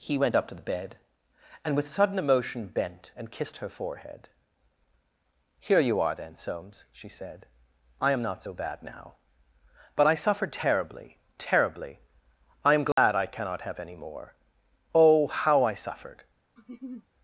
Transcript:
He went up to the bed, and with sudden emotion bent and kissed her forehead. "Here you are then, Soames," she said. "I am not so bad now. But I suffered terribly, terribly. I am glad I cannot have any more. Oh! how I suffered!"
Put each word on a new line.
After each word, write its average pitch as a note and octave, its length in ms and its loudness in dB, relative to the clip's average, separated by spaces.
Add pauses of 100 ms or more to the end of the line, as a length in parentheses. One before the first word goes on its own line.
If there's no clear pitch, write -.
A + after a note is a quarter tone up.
He C#3+ 160 -2
went C3 180 2
up G#2+ 140 2
to - 60 -12
the F2 160 -10
bed, F#2 260 -6 (640)
and D3 140 -2
with C#3+ 160 -2
sudden G3 260 2
emotion B2+ 500 2
bent F#2 500 -6
and A#2 140 -10
kissed - 260 -8
her G2+ 120 -8
forehead. - 600 -10 (1300)
"Here G3 200 4
you A#2+ 200 2
are E2 160 0
then, E2 200 -12
Soames," F#2 560 -10
she - 180 -18
said. F#2 380 -14 (520)
"I C#3 120 2
am B2+ 100 0
not A2 220 -4
so G2 120 -10
bad D#2+ 300 -8
now. - 320 -16 (800)
But D3 140 4
I D#3+ 60 4
suffered G3+ 360 -2
terribly, F#2+ 720 -2 (180)
terribly. F2 600 -2 (640)
I D3 100 6
am D3 80 2
glad B2 320 4
I G2 160 -2
cannot F#2 300 -6
have F#2+ 180 -8
any F2 160 -10
more. D2+ 400 -14 (580)
Oh! D#3 360 8
how D3 340 2
I A2 120 2
suffered!" - 500 -12 (1000)